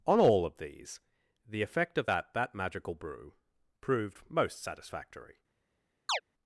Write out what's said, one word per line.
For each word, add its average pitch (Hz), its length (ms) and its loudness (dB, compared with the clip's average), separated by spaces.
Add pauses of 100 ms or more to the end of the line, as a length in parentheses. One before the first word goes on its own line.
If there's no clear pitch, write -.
On 202 120 6
all 107 260 8
of 78 120 -6
these - 420 -12 (480)
the 107 140 -4
effect 165 360 -2
of 143 100 0
that 92 280 -2
that 120 220 -4
magical 92 400 -6
brew 73 380 -14 (480)
proved 110 480 -2
most 147 340 -2
satisfactory. - 760 -12 (1080)